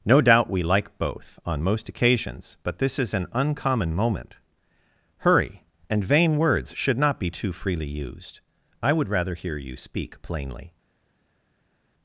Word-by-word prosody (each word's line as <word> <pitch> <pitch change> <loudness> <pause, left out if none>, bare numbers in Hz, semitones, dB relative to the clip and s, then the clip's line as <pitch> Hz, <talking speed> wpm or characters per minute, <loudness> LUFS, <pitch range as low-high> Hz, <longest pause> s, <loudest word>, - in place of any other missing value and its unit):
"No 130 +7 +8
doubt 120 -4 +7
we 95 -3 -1
like 95 +5 +1
both, - - -6
on 80 -4 -3
most 105 +6 -1
occasions, 120 -1 0
but - - -5
this 135 0 +2
is 125 -6 0
an 95 -3 -1
uncommon 130 - 0
moment, 105 +2 -2 0.8
Hurry, - - +3 0.3
and 105 -1 +1
vain 155 - +4
words 160 -2 +2
should 130 -4 +1
not 145 0 +2
be 90 - -2
too 90 +2 -5
freely 85 -4 -4
used. 70 -3 -9 0.4
I 145 - +3
would 150 -9 0
rather 90 -3 -1
hear 80 -2 -6
you 65 -2 -10
speak - - -7
plainly." 70 -7 -8
105 Hz, 155 wpm, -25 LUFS, 85-130 Hz, 0.8 s, No